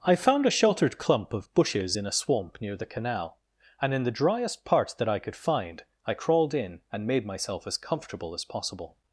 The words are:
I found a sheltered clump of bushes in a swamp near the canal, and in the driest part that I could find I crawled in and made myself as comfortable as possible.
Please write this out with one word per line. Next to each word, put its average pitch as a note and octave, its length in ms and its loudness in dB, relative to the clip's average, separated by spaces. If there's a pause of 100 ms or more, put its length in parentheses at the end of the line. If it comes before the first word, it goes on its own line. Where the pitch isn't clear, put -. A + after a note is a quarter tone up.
I F3+ 120 6
found C4+ 320 4
a A3 40 6
sheltered F#3 460 4
clump A#2 340 2
of - 220 -6
bushes G2 420 2
in G2+ 140 -4
a G2 60 -4
swamp G2+ 480 -2
near G2+ 160 -6
the G2 80 -8
canal, A2+ 540 -6 (420)
and C3+ 120 0
in C3 120 0
the A#2+ 60 2
driest G#3 520 0
part - 340 2
that A2+ 120 0
I G2+ 100 0
could G2+ 160 -8
find G2 480 -4 (220)
I A2+ 80 -2
crawled D#3+ 420 0
in F#2+ 240 -6 (120)
and G#2 140 -6
made B2+ 200 0
myself F#2+ 420 -8
as - 100 -6
comfortable F#2 560 -8
as E2 120 -10
possible. F2+ 500 -10 (180)